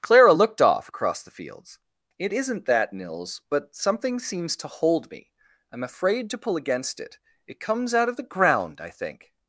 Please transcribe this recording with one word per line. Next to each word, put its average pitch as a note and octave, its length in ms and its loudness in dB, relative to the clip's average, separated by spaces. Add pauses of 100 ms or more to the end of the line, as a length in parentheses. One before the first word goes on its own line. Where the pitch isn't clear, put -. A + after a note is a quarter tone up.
Clara A#3 320 8
looked F3+ 300 4
off F#2 260 4
across - 360 -4
the - 80 -20
fields. - 500 -18 (380)
"It F#3 140 -4
isn't B3+ 340 -4
that, A2+ 280 0
Nils, F2+ 580 -10
but C#3+ 260 -2
something A#3+ 440 -2
seems F3 380 -6
to D#3 100 -14
hold D#3+ 420 -2
me. - 220 -20 (400)
I'm B2 120 -8
afraid G#3 460 -4
to A#3+ 80 -8
pull G3 200 -4
against C3 420 -4
it. - 180 -14 (300)
It - 120 -18
comes A#3 340 -4
out A#3 160 2
of A#3+ 80 -8
the - 60 -10
ground, A#2 580 0
I E2+ 80 -12
think." - 440 -12 (160)